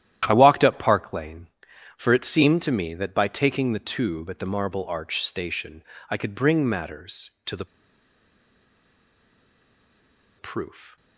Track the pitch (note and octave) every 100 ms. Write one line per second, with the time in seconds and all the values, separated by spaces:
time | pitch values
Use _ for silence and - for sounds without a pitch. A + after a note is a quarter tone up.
0 | _ _ - A2 C#3 C#3+ C#3 - - G2+
1 | - F#2 D#2 D#2+ F2 _ _ - - _
2 | - B2+ - D#3+ C#3+ E3 D#3+ A2+ E2 E2+
3 | F#2+ - G2+ - C#3 C#3 C3 G#2+ - -
4 | A2+ D#2+ E2+ F#2 F#2 G2+ G2 F#2+ F2+ E2
5 | D#2+ - - - F2 - - D#2 - -
6 | - A2 A2 G2+ C#3 D#3+ C3 G2 D#2 D2+
7 | F2 - - _ - F#2+ F#2+ _ _ _
8 | _ _ _ _ _ _ _ _ _ _
9 | _ _ _ _ _ _ _ _ _ _
10 | _ _ _ _ - - D#2+ - - _
11 | _